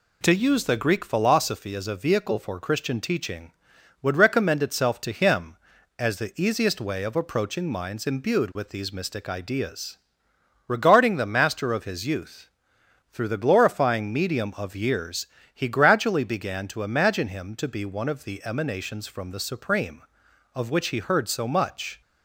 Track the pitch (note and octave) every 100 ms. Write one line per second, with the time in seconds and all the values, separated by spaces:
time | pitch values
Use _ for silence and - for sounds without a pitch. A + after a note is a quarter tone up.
0 | _ _ - F#3 C4 C4+ - A#2+ C#3+ G3
1 | - A2+ A2 D#3 - A2 G#2 G2 G2+ G2
2 | D3 G3+ - G#2+ - F#2 - D3+ - A#2
3 | - E3+ - E2+ E2 _ _ _ _ _
4 | C3+ C#3+ G#3+ A#3 F#3+ D3+ C#3+ - B2 -
5 | - A2 F#3+ A2 E2 - _ _ _ -
6 | A#2+ G2+ G#2+ - G3 A3 A3 - G2+ F#2+
7 | G2+ D#3 E3 A#2+ G#2 - F3 G2 F2+ A2
8 | C#3+ C3+ E3+ A3+ G#2+ G2+ G2+ G2+ F#2+ F#2+
9 | F#2 G#2 - F#2 F#2 C3 F#2+ - - -
10 | _ _ _ _ _ _ - A#2+ D#3 A3
11 | A#3+ F3 G2+ A2+ D3 - C3 A2 G2 F2+
12 | A#2 C#3+ E2 - - _ _ _ _ _
13 | _ - A2 G#2+ A#2+ G3+ A#3 - C3 A2+
14 | G#2 B2 F#3 C#3+ G#2 F#2+ G2+ F2 A#2 A2
15 | E2 F2+ - _ - - C3 B2 D3+ G#3+
16 | A#3 E3+ A2+ A2 G2 F#2+ G2 A2 G2+ B2
17 | G3+ G3+ A#2 F#2+ F2+ A2 C#3+ A2 G2+ G2
18 | B2+ C#3+ - G2 A2+ A#2+ D#3 F#2+ - G#2+
19 | G#2 - F2+ F#2+ - B2+ - F3+ F#2 D2
20 | _ _ _ _ _ C3 A#2 E3 - A#2+
21 | - F3+ A#2 - A#2 E3 D3 - - -
22 | _ _